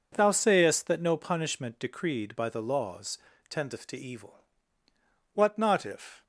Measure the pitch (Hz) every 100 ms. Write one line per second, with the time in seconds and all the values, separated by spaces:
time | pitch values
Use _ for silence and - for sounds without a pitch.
0 | _ - 208 196 226 190 170 151 - 165
1 | 170 165 - 170 156 - 123 - 123 -
2 | 175 127 104 - 117 117 113 139 104 90
3 | 95 - _ _ _ 160 139 113 - 131
4 | 135 120 101 _ _ _ _ _ _ _
5 | _ _ _ 202 208 208 220 190 - -
6 | - -